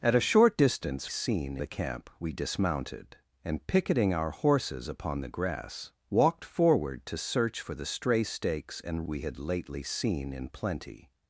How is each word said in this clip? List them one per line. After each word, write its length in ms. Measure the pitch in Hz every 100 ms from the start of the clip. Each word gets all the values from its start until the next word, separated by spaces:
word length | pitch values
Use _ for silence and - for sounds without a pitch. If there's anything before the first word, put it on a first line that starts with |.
At 120 | 120
a 40 | 120
short 380 | - 214 233 -
distance 480 | 139 - 78 69 -
seen 500 | - - 98 69 69
the 100 | 76
camp 420 | - 76 60 - _
we 140 | 82
dismounted, 840 | 73 73 - 92 73 64 52 50 - _ _
and, 200 | - 78 -
picketing 440 | 190 180 143 101
our 200 | 85 80
horses 560 | - 147 139 - 65 65
upon 320 | 73 82 71
the 80 | 65
grass, 640 | 69 92 65 57 - - _ _
walked 340 | 101 147 -
forward 640 | - - 170 127 71 65 -
to 100 | 82
search 440 | - 131 117 -
for 160 | - 73
the 100 | 71
stray 380 | - 127 117
steaks 560 | 107 - 95 78 - -
and 280 | - 82 78
we 140 | 73
had 180 | 73 64
lately 440 | 76 90 78 71
seen 500 | 69 - 120 80 67
in 160 | 65 65
plenty. 600 | - 104 78 - 53 - _